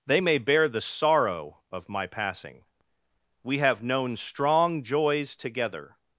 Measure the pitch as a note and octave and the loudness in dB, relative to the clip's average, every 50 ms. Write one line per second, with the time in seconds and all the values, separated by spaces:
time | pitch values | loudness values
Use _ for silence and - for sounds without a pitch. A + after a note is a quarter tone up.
0 | _ - C3+ F#3 F#3 F3 D#3 C3+ A2 C#3 C#3+ D#3 D#3+ D3 A2+ A2 - - - - | _ 2 2 2 4 2 2 2 2 2 4 4 4 2 0 -4 -4 -4 -4 0
1 | D#3 D3+ D#3+ D3+ B2+ G#2 F2+ E2 D2+ D2 - _ _ _ F#2 F#2 E2 - G2+ G2 | 2 4 4 4 4 2 -2 -4 -8 -12 -14 _ _ _ -10 -10 -10 -6 -6 -6
2 | F#2+ F2+ - A2 G#2+ G2 F#2 - - D2 A#1+ B1+ _ _ _ _ _ _ _ _ | -6 -6 -6 -4 -4 -4 -6 -8 -14 -18 -18 -20 _ _ _ _ _ _ _ _
3 | _ _ _ _ _ _ _ _ _ B2 C#3 C#3+ D3 C3+ A#2+ G#2 A#2 B2 C3 C3+ | _ _ _ _ _ _ _ _ _ -4 -2 2 2 2 2 2 -2 -2 0 0
4 | C3 B2 A#2 G#2+ - - - - C#3 D3 D#3 D#3+ E3+ F3 E3+ D3+ B2+ G#2+ C3+ D3 | 0 -2 -4 -6 -8 -12 -6 -2 0 2 4 4 4 2 0 -4 -4 -2 0 2
5 | D#3 D3 D3 D3 C#3+ C3+ - - - B2+ A2+ B2 A#2 A2 F#2 D#2 C#2+ C#2 - _ | 2 2 0 0 -2 -6 -10 -10 -10 -8 -4 -2 -4 -4 -4 -8 -12 -14 -20 _
6 | _ _ _ | _ _ _